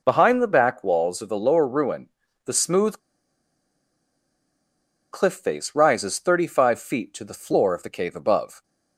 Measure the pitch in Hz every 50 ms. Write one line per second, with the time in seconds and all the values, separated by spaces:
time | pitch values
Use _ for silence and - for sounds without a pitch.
0 | _ 131 120 143 175 226 247 247 240 214 170 139 120 123 123 - - 95 87 82
1 | 82 87 90 - 110 95 110 101 104 131 160 170 151 123 120 147 147 113 85 69
2 | 64 _ _ _ _ _ _ _ _ - 123 - - - 170 190 208 214 202 _
3 | _ _ _ _ _ _ _ _ _ _ _ _ _ _ _ _ _ _ _ _
4 | _ _ _ _ _ _ _ _ _ _ _ _ _ _ _ _ _ _ _ _
5 | _ _ - - - 185 185 - _ - 76 76 - - _ 147 151 156 123 98
6 | 101 98 - - _ 180 180 175 175 143 - - 131 123 117 - - - 156 123
7 | - _ _ - 110 101 98 - - - - 165 110 95 87 85 - 92 - -
8 | 90 87 - 87 71 113 101 80 58 - - - _ _ _ _ _ _ _